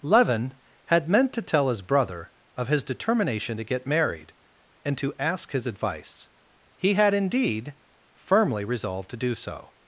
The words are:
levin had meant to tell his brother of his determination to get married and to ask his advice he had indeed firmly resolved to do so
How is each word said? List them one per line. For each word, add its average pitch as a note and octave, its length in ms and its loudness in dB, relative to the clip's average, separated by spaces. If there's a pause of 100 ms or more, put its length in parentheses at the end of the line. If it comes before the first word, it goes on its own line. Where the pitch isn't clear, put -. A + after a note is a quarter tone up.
levin C#3+ 540 2 (300)
had E3 240 2
meant C4 240 4
to A#3 80 -4
tell C#3+ 280 2
his G#2+ 120 -2
brother F#2 500 0 (260)
of A#2+ 120 -4
his C#3+ 140 2
determination C3+ 760 -2
to A2 80 -6
get B2+ 220 -4
married B2+ 460 -2 (520)
and C#3+ 120 -2
to - 220 -4
ask D#3+ 340 -4
his B2 140 -2
advice G2 640 -6 (480)
he G3 180 2
had G#3 180 4
indeed F#3 640 -2 (380)
firmly D3 520 2
resolved G2+ 460 -4
to A#2+ 60 -8
do B2 180 -2
so - 380 -12 (140)